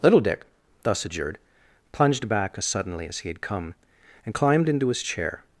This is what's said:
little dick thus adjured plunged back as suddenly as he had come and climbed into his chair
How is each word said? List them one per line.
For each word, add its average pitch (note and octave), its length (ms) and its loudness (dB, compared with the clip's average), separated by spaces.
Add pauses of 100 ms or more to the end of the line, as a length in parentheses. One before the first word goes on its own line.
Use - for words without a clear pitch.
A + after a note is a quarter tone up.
little E3 200 8
dick F#2 260 -2 (340)
thus - 240 -2
adjured D#2+ 320 -6 (540)
plunged C#3+ 360 2
back G2+ 300 -2
as G2 80 -6
suddenly F2 420 -6
as - 120 -10
he F2 100 -8
had E2 100 -10
come F2 360 -6 (500)
and A2+ 80 -8
climbed D3+ 340 2
into C#3 220 2
his B2 140 -2
chair - 400 -6 (160)